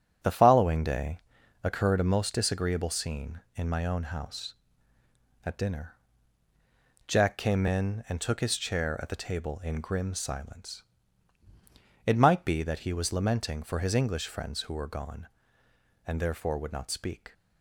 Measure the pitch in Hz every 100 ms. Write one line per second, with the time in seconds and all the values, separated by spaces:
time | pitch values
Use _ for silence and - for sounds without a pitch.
0 | _ _ 98 - 117 127 90 80 78 65
1 | 71 87 _ _ _ _ 92 - 101 95
2 | 90 101 104 - 104 92 90 87 85 -
3 | 85 76 69 82 _ - 85 82 87 90
4 | 80 82 73 - - - _ _ _ _
5 | _ _ _ _ - - 98 80 78 -
6 | _ _ _ _ _ _ _ _ _ _
7 | - 110 101 - 107 98 95 95 98 104
8 | - 87 - 117 117 - - 92 80 -
9 | - - - 87 80 73 82 78 78 92
10 | 95 92 - 69 69 - - - _ _
11 | _ _ _ _ - - _ - _ _
12 | - 113 139 180 - 80 80 80 90 87
13 | 85 90 101 117 - 76 - 87 95 113
14 | 135 80 - - 69 76 - 78 73 73
15 | 73 73 82 _ _ _ _ _ _ _
16 | - 80 85 78 85 73 78 71 65 -
17 | 92 - - _ _ _